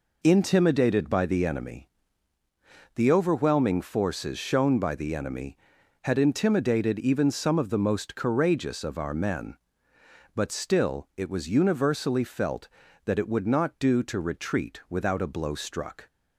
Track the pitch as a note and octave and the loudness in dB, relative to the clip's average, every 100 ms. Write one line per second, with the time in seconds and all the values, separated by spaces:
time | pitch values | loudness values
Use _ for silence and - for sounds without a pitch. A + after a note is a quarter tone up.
0 | _ _ D#3 F#3+ F#3+ F#3 F3 C#3 B2 G#2 | _ _ 4 6 6 4 4 4 4 2
1 | D2+ G2 F2+ F2+ F2 C#2 B1 A#1+ - _ | 2 0 2 0 0 -2 -8 -14 -20 _
2 | _ _ _ _ _ _ _ - _ - | _ _ _ _ _ _ _ -20 _ 0
3 | A#2+ F3 F3+ D#3+ D3+ D3+ A#2+ F2+ - A2+ | 4 4 2 2 4 4 4 0 -2 -2
4 | G2 E2 D2 B1+ - C3+ C#3 B2 F2+ D2+ | 0 -2 -8 -8 0 2 4 2 0 -2
5 | D2+ D#2 C2+ B1+ C#2 - _ _ _ _ | -4 -4 -6 -8 -10 -14 _ _ _ _
6 | - C3 C#3+ - G#3+ G#3 B2 A2+ A2 G#2 | -2 2 2 2 0 2 2 2 0 0
7 | B2+ C3+ C#3+ - D#3 D#3+ A2 A2 G2+ G#2 | 0 2 2 0 0 0 0 0 0 -2
8 | - - B2+ A#2 E3+ D#3+ D2 - D#2+ C#2+ | -6 -6 -2 0 0 0 -4 -8 -8 -6
9 | D2 D2+ G2+ D#2+ A1 - _ _ _ _ | -6 -2 -2 -4 -8 -16 _ _ _ _
10 | _ - _ - G2+ - - F#3 F#2+ C#2 | _ -20 _ -4 -4 -4 0 2 2 -2
11 | - - F2+ F#2 D#2 A#2 G3 D3 C#3 D3+ | -10 -10 -6 -6 0 2 2 2 -2 -2
12 | C#3 B2+ A#2+ - F#2 B1 - _ - _ | -2 -2 -4 -4 -4 -4 -12 _ -20 _
13 | - F#2+ G#2 A2 G2+ C#3 E3 _ C3+ B2 | -2 -2 0 -2 0 0 -2 _ 2 2
14 | A#2+ G2+ E2 D#2+ - A#2+ B1+ - _ F2+ | 0 -4 -4 -6 -4 -4 -4 -12 _ -4
15 | G2 F#2+ F2 C#2+ D2+ D2+ - - C#2+ - | -2 -2 -4 -4 -6 -6 -8 -10 -10 -14
16 | - _ _ | -20 _ _